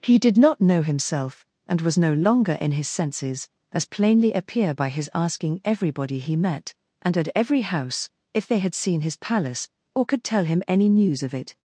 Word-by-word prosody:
He 240 -1 +7
did 235 -3 +4
not 300 +5 +7
know 180 -4 +5
himself, 140 -2 -3 0.2
and 175 -2 0
was 165 0 0
no 165 -3 +4
longer 200 +2 +3
in 150 - -1
his 145 0 -2
senses, 140 -5 -4 0.2
as 170 -3 -1
plainly 220 +2 +3
appear 195 -1 -1
by 140 0 -2
his 145 +2 -6
asking 165 +1 -2
everybody 150 -11 -2
he 155 +5 -4
met, 170 -3 -2 0.3
and 180 0 0
at 165 -2 0
every 250 +5 +2
house, 155 - -3 0.2
if 215 -3 -2
they 235 -3 +2
had 190 -2 -2
seen 170 -4 -1
his 155 -1 -4
palace, 155 - -3 0.3
or 255 -1 +1
could 275 -2 -2
tell 210 -5 0
him 165 +3 0
any 195 +2 +3
news 200 -9 +3
of 135 -1 -5
it. 130 -1 -8
170 Hz, 200 wpm, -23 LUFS, 150-210 Hz, 0.3 s, He